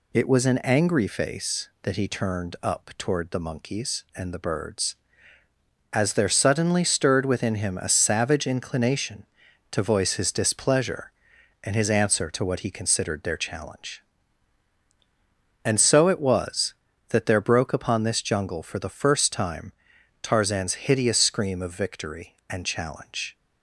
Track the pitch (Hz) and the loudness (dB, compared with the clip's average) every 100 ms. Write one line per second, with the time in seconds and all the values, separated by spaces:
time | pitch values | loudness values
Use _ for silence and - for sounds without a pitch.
0 | _ 113 120 131 131 123 131 131 170 165 | _ 0 4 2 4 0 2 2 4 2
1 | 95 - 85 95 - - - _ - 95 | 0 -2 -6 -4 -6 -8 -10 _ -4 -2
2 | 98 - 98 90 87 - 110 87 - - | -4 -2 -4 -4 -6 -6 -4 -4 -8 -10
3 | - 90 82 95 80 80 - 101 131 - | -2 -2 -2 -6 -6 -10 -10 -8 -6 -8
4 | _ - 90 87 90 78 76 - - - | _ -10 -8 -6 -4 -4 -6 -6 -8 -8
5 | _ _ - - _ _ _ _ _ 113 | _ _ -20 -20 _ _ _ _ _ -2
6 | 104 - 98 - 135 143 170 175 170 - | 0 2 2 4 4 4 2 2 0 2
7 | 143 135 135 123 117 107 107 95 - - | 4 4 2 0 0 0 -2 -4 0 2
8 | - 107 120 147 131 127 - 131 120 135 | 2 2 2 0 0 -4 -2 0 0 0
9 | - 107 - _ - _ _ - 101 104 | -4 -12 -20 _ -20 _ _ -2 2 2
10 | 92 - 95 - 98 - - 131 117 - | 2 0 -2 0 -2 0 0 0 0 -8
11 | - _ _ _ _ _ - 107 107 104 | -12 _ _ _ _ _ -4 0 4 4
12 | 101 - 82 - 95 90 95 - 90 - | 4 0 -2 -4 -4 -2 -6 -6 -2 -2
13 | 87 78 - 80 - 80 76 - - - | -2 -4 -4 -6 -6 -8 -14 -14 -16 -16
14 | _ _ _ _ _ _ _ _ _ _ | _ _ _ _ _ _ _ _ _ _
15 | _ _ _ _ _ _ 113 107 - 151 | _ _ _ _ _ _ 0 2 6 6
16 | 175 180 139 107 - - - _ _ _ | 6 4 4 2 2 -4 -6 _ _ _
17 | _ 113 - 107 101 120 131 135 - 113 | _ 0 4 2 6 4 4 -2 0 0
18 | 110 110 - 104 95 85 - 101 95 - | 0 -2 -2 -2 -2 -6 -8 -8 -8 -2
19 | 139 143 - - 92 76 95 _ _ _ | 0 2 0 -2 -4 -4 -12 _ _ _
20 | _ _ - 113 101 101 92 - - 135 | _ _ 0 2 2 0 -2 -4 0 2
21 | 120 107 - - 98 90 90 87 98 - | 4 2 2 0 -4 -4 -6 -4 -6 -4
22 | 78 82 92 _ _ 92 87 - 80 - | -10 -10 -14 _ _ -8 -6 -6 -8 -10
23 | - - - _ _ _ | -12 -10 -10 _ _ _